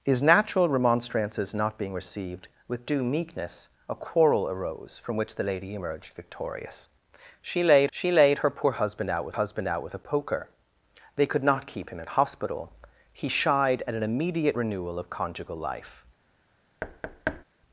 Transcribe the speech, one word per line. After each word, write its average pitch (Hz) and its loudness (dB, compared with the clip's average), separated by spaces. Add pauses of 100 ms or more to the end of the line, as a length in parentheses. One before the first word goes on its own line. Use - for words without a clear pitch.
His 131 2
natural 175 4
remonstrances 117 0
not 107 -2
being 98 -6
received 90 -8 (200)
with 123 -8
due 143 0
meekness, 123 -4 (180)
a 120 -6
quarrel 131 2
arose 90 -6
from 113 -4
which 110 -4
the 110 -4
lady 98 -4
emerged 82 -8
victorious. - -10 (560)
She - -2
laid 143 8
she 180 -2
laid 143 8
her - 2
poor 135 2
husband 104 -2
out 85 -2
with 82 -8
husband 101 -2
out 85 -2
with - -10
a - -10
poker. 143 -2 (680)
They 143 4
could 139 -2
not 135 2
keep - -10
him 87 -10
in 82 -10
hospital. 85 -2 (420)
He - -6
shied 139 2
at 120 -4
an 113 -2
immediate 151 0
renewal 95 -2
of 87 -8
conjugal 85 -6
life. 65 -10 (1700)